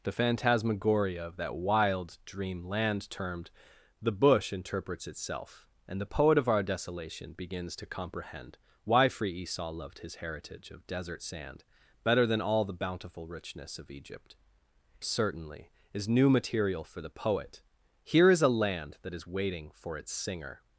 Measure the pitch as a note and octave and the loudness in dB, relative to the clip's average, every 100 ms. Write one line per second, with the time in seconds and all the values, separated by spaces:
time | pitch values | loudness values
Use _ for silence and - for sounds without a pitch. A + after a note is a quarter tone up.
0 | - - A#2+ A#2+ B2 A#2 A2+ G#2 G#2+ G#2+ | -4 0 0 2 2 2 2 2 2 2
1 | G2 F2 E2+ F2 D#2+ C#2 F#2 G#2+ G#2 F#2 | 2 -2 -8 -6 -6 -2 2 4 4 2
2 | F2 - - G2 F#2+ F2+ F2+ G2+ A2 G#2 | -4 -14 -14 -6 -6 -6 -4 0 0 0
3 | - - F#2 F2 E2 - - - _ _ | -6 -8 -6 -6 -10 -18 -20 -20 _ _
4 | A2+ G2 C#3 A#2 - F#2+ - G2 - F2 | -4 4 6 6 2 -8 -4 -6 -6 -8
5 | - D#2 - D#2 - - _ _ - F#2+ | -10 -10 -8 -8 -8 -18 _ _ -10 -8
6 | G2+ - D3+ D3+ B2 G#2+ G2 F#2 - F2 | -4 2 6 6 4 2 2 -4 -4 -8
7 | D#2+ - - D#2+ F2 F2+ F2 - E2 - | -10 -10 -12 -10 -8 -6 -6 -8 -10 -8
8 | F2+ F2 - D2 B1+ - _ _ G#2 A#2+ | -6 -8 -10 -12 -14 -18 _ _ 2 4
9 | C3 - G#2 F2 F2 - E2 E2 D2 - | 4 2 -4 -4 -8 -6 -6 -8 -10 -12
10 | F2+ - E2 D2+ - - - D2 - F2+ | -14 -10 -10 -10 -12 -16 -16 -18 -8 -6
11 | F2 E2+ - E2+ C#2 C#2 _ _ _ _ | -6 -10 -10 -10 -12 -14 _ _ _ _
12 | A2+ A#2+ A#2 A2 F#2+ A2 G2 F2+ F#2+ F#2 | 4 4 4 2 2 2 0 -2 -4 -6
13 | F2+ E2+ E2 E2+ - - C#2 - D2 C#2 | -10 -12 -10 -10 -10 -12 -12 -12 -12 -14
14 | - - _ - _ _ _ _ _ _ | -12 -16 _ -20 _ _ _ _ _ _
15 | - - G#2 D#2+ D#2 D2+ - _ _ G#2 | -4 0 0 -2 -10 -12 -18 _ _ -6
16 | G2+ A#2+ C#3 C3 - A2+ G2+ F2 D#2+ F#2 | 2 6 8 6 4 0 2 0 -6 -10
17 | D#2 - A2 F#2+ - - _ _ _ _ | -10 -4 0 0 -2 -16 _ _ _ _
18 | - D3+ F#3 F3+ C#3+ A#2 G2+ F2+ E2+ - | 2 8 8 8 6 4 2 0 -8 -10
19 | F#2+ E2+ - F#2 G2 F2 D2+ - E2+ D#2 | -10 -10 -6 -2 -2 -4 -10 -12 -8 -8
20 | - - - F2+ C#2+ - _ | -8 -8 -6 -6 -8 -14 _